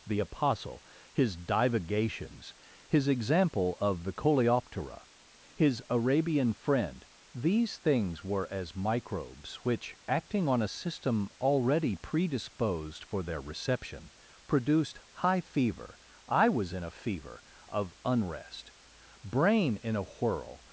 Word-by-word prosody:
The 105 0 -1
Apostle, 90 -10 -1 0.3
his 115 -10 +2
divagations, 110 +2 -1 0.3
his 145 -3 +4
example 135 - +2
of 100 -4 0
the 95 +1 -4
coleoptera, 125 -4 +1 0.5
his 135 -6 +3
Arabian 135 +1 +3
friend, 110 - -1 0.3
these 200 - +2
things 105 - +1
were 95 0 -2
as 95 -4 -6
microbes 110 +5 -4
which, 120 -2 -3
acting 180 -1 0
on 125 -3 +4
a 105 - +1
system 115 - -2
already 140 +3 +3
predisposed 105 - -2
for 100 -4 -4
their 80 -3 -5
reception, 80 - -5 0.4
produced 150 +2 +2
high 180 0 +2
fever; 130 - -2 0.3
I - - +6
was 90 -2 0
in 90 -2 -5
a 85 - -7
fever, 85 - -7 0.2
of 100 -4 -3
unrest. 110 -11 -2 0.5
Brain 140 - +3
in 110 -2 -1
a 100 - -2
whirl! - - -4
115 Hz, 120 wpm, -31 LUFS, 95-145 Hz, 0.5 s, I